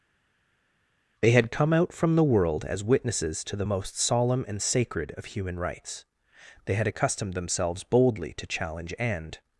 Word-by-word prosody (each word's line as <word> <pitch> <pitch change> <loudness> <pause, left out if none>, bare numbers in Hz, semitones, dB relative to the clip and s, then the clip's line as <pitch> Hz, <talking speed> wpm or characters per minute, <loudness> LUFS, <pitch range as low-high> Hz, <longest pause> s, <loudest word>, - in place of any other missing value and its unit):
They 115 - +6
had 120 -2 +6
come 150 +1 +2
out 170 +2 +3
from 170 -1 +1
the 165 0 +6
world 95 - +2
as 100 - -5
witnesses 115 -10 0
to - - -6
the 100 -1 -3
most 100 0 -4
solemn 125 +1 +2
and 100 -1 -7
sacred 120 +1 0
of - - -12
human 90 -3 -7
rights. 90 - -7 0.6
They - - -1
had - - 0
accustomed 95 -5 -2
themselves 90 0 -2
boldly 125 -1 +2
to - - -10
challenge 85 +2 -5
and 95 -10 -4
105 Hz, 165 wpm, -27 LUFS, 90-125 Hz, 0.6 s, They